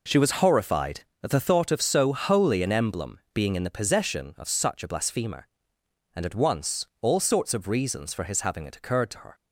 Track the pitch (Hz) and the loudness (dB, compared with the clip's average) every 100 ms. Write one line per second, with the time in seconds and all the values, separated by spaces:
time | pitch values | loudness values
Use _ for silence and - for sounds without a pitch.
0 | - 143 139 - 185 131 - 80 69 - | 2 4 4 4 4 4 2 -2 -2 -8
1 | _ _ - 139 - 175 165 151 - 151 | _ _ 0 0 4 2 4 0 2 2
2 | 135 135 - 202 185 95 90 110 113 92 | 2 0 2 4 4 2 2 2 0 -2
3 | 67 - _ 107 101 92 90 - 104 202 | -8 -12 _ 0 0 0 -2 -4 0 2
4 | - 85 67 - - - - - 82 82 | 0 -6 -8 -12 -6 -2 -2 -4 -6 -4
5 | - - 113 69 - _ _ _ _ _ | -4 -4 -6 -8 -16 _ _ _ _ _
6 | _ 87 85 95 151 82 - - - _ | _ -8 -6 0 0 0 -4 -6 -10 _
7 | 120 180 - 208 - 110 98 120 131 - | 0 2 2 0 0 -6 -2 -2 -2 -6
8 | 73 - 87 98 98 85 73 - - 127 | -8 -8 -4 -4 -4 -6 -10 -14 -4 -2
9 | 117 - 104 - _ | -2 -8 -18 -20 _